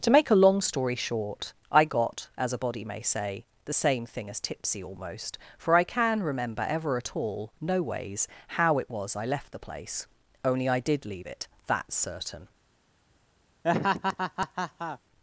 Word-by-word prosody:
To 235 Hz, -, +3 dB
make 285 Hz, 0 st, +8 dB
a -, -, +10 dB
long 190 Hz, 0 st, +8 dB
story 130 Hz, -8 st, +1 dB
short, 110 Hz, -4 st, -3 dB, 0.2 s
I 155 Hz, 0 st, +9 dB
got, 115 Hz, -7 st, -1 dB
as 125 Hz, -1 st, -1 dB
a -, -, -1 dB
body 120 Hz, -4 st, -3 dB
may 105 Hz, 0 st, -8 dB
say, 100 Hz, -1 st, -1 dB, 0.2 s
the 150 Hz, -, -4 dB
same 135 Hz, -5 st, +2 dB
thing 115 Hz, -4 st, -8 dB
as 100 Hz, -, -4 dB
tipsy -, -, -2 dB
almost, -, -, -8 dB, 0.2 s
for 165 Hz, 0 st, +3 dB
I 175 Hz, -, +9 dB
can 225 Hz, +1 st, +2 dB
remember 120 Hz, -7 st, -2 dB
ever 155 Hz, -4 st, 0 dB
at 125 Hz, -, -6 dB
all, 105 Hz, +1 st, -4 dB
no 185 Hz, +3 st, +1 dB
ways, 100 Hz, -9 st, -3 dB, 0.2 s
how 165 Hz, -4 st, +4 dB
it -, -, -4 dB
was 105 Hz, -3 st, -5 dB
I 105 Hz, -, -3 dB
left 140 Hz, +3 st, -3 dB
the -, -, -11 dB
place; -, -, -7 dB, 0.4 s
only 130 Hz, 0 st, +2 dB
I 125 Hz, 0 st, +4 dB
did 145 Hz, +2 st, 0 dB
leave 95 Hz, -4 st, -9 dB
it, -, -, -9 dB, 0.2 s
that's -, -, -1 dB
certain. -, -, -3 dB
130 Hz, 165 wpm, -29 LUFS, 110-160 Hz, 0.4 s, a